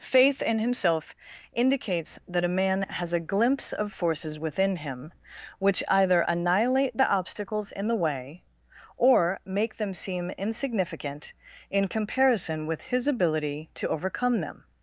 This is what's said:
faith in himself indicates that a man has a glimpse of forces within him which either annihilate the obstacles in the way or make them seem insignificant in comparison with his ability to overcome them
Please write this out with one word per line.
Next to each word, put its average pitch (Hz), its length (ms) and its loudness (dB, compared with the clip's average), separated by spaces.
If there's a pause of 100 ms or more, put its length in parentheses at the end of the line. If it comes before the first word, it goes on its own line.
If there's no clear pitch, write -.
faith 269 380 4
in 220 160 0
himself 190 580 0 (380)
indicates 233 720 0
that 175 160 0
a 180 120 0
man 190 260 2
has 175 340 -4
a 170 80 0
glimpse 226 520 2
of 208 180 -2
forces 160 480 -2
within 185 380 0
him 147 360 -6 (460)
which 196 300 2
either 185 320 4
annihilate 208 760 0
the 247 140 2
obstacles 202 640 -2
in 208 160 -2
the 226 100 0
way 143 420 -2 (560)
or 196 480 4
make 202 300 -2
them 196 180 -4
seem 180 380 -2
insignificant 190 1000 -4 (360)
in 196 200 0
comparison 214 760 0
with 156 160 -4
his 247 280 -2
ability 156 680 0
to - 140 -4
overcome 190 500 0
them - 240 -6 (200)